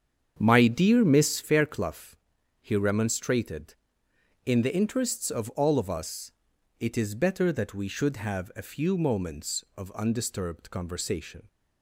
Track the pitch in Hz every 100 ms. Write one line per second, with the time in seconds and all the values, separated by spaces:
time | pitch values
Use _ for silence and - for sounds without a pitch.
0 | _ _ _ _ 107 117 120 117 190 240
1 | 196 139 151 - - 151 147 - 87 -
2 | - _ _ _ _ _ - 104 101 104
3 | 113 - - 127 - 76 76 _ _ _
4 | _ _ _ _ - 123 123 170 214 262
5 | 247 - - - 107 - 147 143 95 82
6 | 80 - - _ _ _ _ _ 117 120
7 | 104 107 180 190 180 139 104 98 98 -
8 | 143 120 104 95 87 - - - 160 190
9 | 156 104 87 73 - - _ - 95 -
10 | 107 113 - - 90 80 - 95 87 87
11 | - 90 - 85 - _ _ _